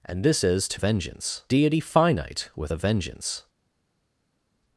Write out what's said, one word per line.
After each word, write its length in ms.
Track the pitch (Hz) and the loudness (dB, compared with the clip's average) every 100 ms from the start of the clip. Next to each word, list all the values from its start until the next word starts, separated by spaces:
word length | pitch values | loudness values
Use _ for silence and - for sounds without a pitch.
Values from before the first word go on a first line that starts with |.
And 180 | - 90 | -6 0
this 200 | 123 151 | 2 4
is 240 | 92 92 - | 2 2 0
to 120 | |
vengeance 680 | - 98 110 71 - - - _ | -2 0 0 -2 -8 -10 -10 _
Deity 320 | 135 151 160 | 2 4 2
finite 680 | - 160 170 107 - - - - | 2 2 4 2 -4 -10 -10 -8
with 180 | 76 | -4
a 40 | 82 | 0
vengeance. 680 | 98 110 78 - - - _ _ _ _ _ _ _ _ _ _ _ _ _ | 0 0 -2 -8 -10 -10 _ _ _ _ _ _ _ _ _ _ _ _ _